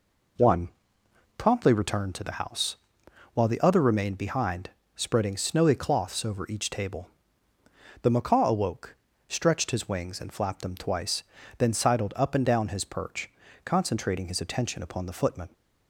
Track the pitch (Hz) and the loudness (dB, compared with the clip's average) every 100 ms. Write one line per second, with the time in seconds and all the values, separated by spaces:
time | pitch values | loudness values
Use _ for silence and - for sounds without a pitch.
0 | _ _ _ - 120 87 85 _ _ _ | _ _ _ 4 6 6 -2 _ _ _
1 | _ _ _ - 214 240 147 107 101 104 | _ _ _ 0 2 4 4 4 2 -2
2 | 98 - 98 - - - - - _ _ | -4 -6 -10 -8 -8 -4 -6 -6 _ _
3 | - _ - - 113 117 - 185 131 107 | -20 _ -6 0 2 4 4 6 4 2
4 | 101 95 101 131 104 90 92 _ _ - | 0 -4 -4 -2 -2 -4 -10 _ _ -12
5 | - 117 104 98 - 156 165 123 - 139 | 0 0 0 -4 -2 4 4 4 0 0
6 | 87 - 113 95 90 104 - - 98 82 | -2 -6 -6 -6 -6 -6 -6 -6 -6 -8
7 | 87 _ _ _ _ _ _ _ - - | -14 _ _ _ _ _ _ _ -20 -2
8 | - 120 - 254 143 107 95 - - - | 2 2 2 4 4 2 0 -4 -16 -20
9 | _ _ _ - 165 156 - - - 95 | _ _ _ 0 2 2 -2 -4 -4 -6
10 | 90 92 - - 98 95 98 90 - 90 | -6 -10 -12 -4 -4 -4 -8 -6 -4 -2
11 | 87 - - - - - 120 110 123 120 | -2 -6 -8 -20 -20 0 0 4 4 4
12 | 101 - 135 139 127 117 104 98 - - | 0 -2 0 2 2 2 0 -4 -6 -8
13 | 87 - - _ - - - 180 180 - | -8 -10 -12 _ -20 -18 -2 -2 0 -2
14 | - 92 90 90 87 - 120 - 87 92 | -2 -4 -4 -6 -4 -4 -4 -6 -8 -8
15 | 90 - 135 - 85 _ _ _ | -8 -2 -2 -2 -14 _ _ _